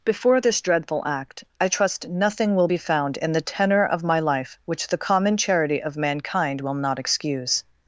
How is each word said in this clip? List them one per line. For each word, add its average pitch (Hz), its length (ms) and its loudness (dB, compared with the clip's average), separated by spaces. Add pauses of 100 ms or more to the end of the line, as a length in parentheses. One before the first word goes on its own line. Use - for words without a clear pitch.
"Before 247 380 2
this 240 200 2
dreadful 165 440 0
act 139 380 -6 (160)
I 185 80 2
trust - 400 -2
nothing 202 480 0
will 180 120 4
be 175 120 2
found 143 400 0
in 160 160 -2
the 160 80 2
tenor 196 440 2
of 170 200 -2
my 165 160 2
life 139 440 -2
which - 220 -6
the - 100 0
common 196 400 2
charity 151 460 0
of 147 140 -6
mankind 147 640 -2
will 139 140 -4
not 139 260 -2
excuse. 131 640 -2 (220)